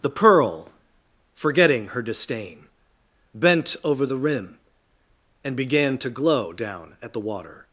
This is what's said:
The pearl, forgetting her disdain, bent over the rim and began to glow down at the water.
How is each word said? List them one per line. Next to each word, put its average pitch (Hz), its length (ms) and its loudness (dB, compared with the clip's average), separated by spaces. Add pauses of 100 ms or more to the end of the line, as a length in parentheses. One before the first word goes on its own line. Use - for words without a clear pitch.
The - 80 -2
pearl, 139 600 4 (680)
forgetting 143 540 2
her 123 120 -6
disdain, 107 640 -8 (720)
bent 165 480 2
over 139 220 0
the 131 100 -4
rim 131 400 -4 (880)
and 135 100 -6
began 135 440 0
to 131 100 -6
glow 120 460 0
down 90 480 -10
at 117 100 -16
the 120 80 -8
water. 95 540 -10